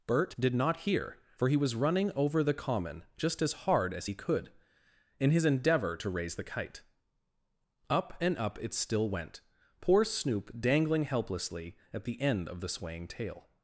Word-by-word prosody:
Bert - - +2
did 130 0 +3
not 165 +6 +2
hear, 200 +2 -1 0.2
for 125 - +3
he 145 - +5
was 140 -5 +1
running 175 - +2
over 145 +3 +2
the 145 0 +3
common 90 -12 -4
just 160 0 -1
as 155 -1 +2
hard 145 - +2
as - - -6
he 100 - -4
could, - - -2 0.7
in 135 +1 +5
his 165 0 +4
endeavor 155 +2 +3
to 105 - -4
raise 85 -2 -4
the - - -6
kite. - - -7 1.1
Up - - +1
and 175 0 +1
up 105 -2 -3
it 115 - -7
still 110 -1 +1
went, 85 -5 -6 0.4
poor 195 +4 +6
Snoop 140 - -1
dangling 155 +6 +4
helplessly 90 - -4 0.2
at 110 -1 -7
the 120 +1 -6
end 115 - +1
of 90 0 -10
the 95 - -6
swaying 85 0 -6
tail. - - -9
130 Hz, 180 wpm, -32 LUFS, 100-160 Hz, 1.1 s, poor